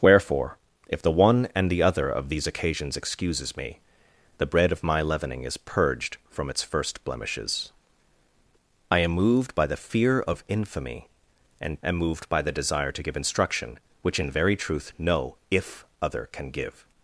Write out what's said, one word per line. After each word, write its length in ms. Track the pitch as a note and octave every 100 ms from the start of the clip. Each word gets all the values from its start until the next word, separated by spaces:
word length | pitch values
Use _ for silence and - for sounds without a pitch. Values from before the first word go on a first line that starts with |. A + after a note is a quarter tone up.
Wherefore, 560 | F#2+ G2 - C#2+ C2 - _ _ -
if 140 | -
the 80 | E2+
one 360 | E2 G2+ B2 B2
and 140 | F#2+ F#2
the 140 | F2
other 260 | F2 F2+ C#2
of 200 | C2 C#2
these 180 | D2+ -
occasions 500 | - E2+ D#2 C#2+ -
excuses 580 | - - F2+ D2+ C2
me, 260 | - B1+ - _ _ _ _ _ -
the 80 | C#2+
bread 240 | E2+ F2
of 120 | E2+
my 180 | E2 D#2
leavening 400 | D2+ D#2 C#2 B1+
is 140 | B1 -
purged 600 | - - D2+ B1 - - _
from 220 | - C#2
its 160 | -
first 400 | - D#2 D2 -
blemishes. 680 | - B1 A1 B1 G#1 - - _ _ _ _ _ _ _ _ _ _ _ _
I 100 | F2
am 120 | E2+
moved 420 | E2+ G#2+ B2 B2
by 120 | - D2
the 100 | C#2+
fear 460 | - A2+ A#2+ C3
of 220 | - D#2+ -
infamy, 600 | G#2 G#2+ - B1+ A#1+ - _ _ _ _ _
and 180 | D#2 D#2
Am 140 | - F2
moved 320 | E2+ D#2+ -
by 120 | D#2+
the 120 | D2
desire 400 | D2 C#2 D2 C#2
to 100 | D2+
give 140 | C#2+ C#2+
instruction 640 | - - F#2 - A#1 A1+ _ _
which 160 | F#2 -
in 120 | A2+
very 240 | - F2+
truth 380 | G2+ - D2+ - -
no 380 | E2 E2 B1+ - _
If?'. 340 | F#2 - - - _
other 280 | D#2 A#1 A1
can 200 | - C2+
give. 340 | C#2 A#1+ - _ _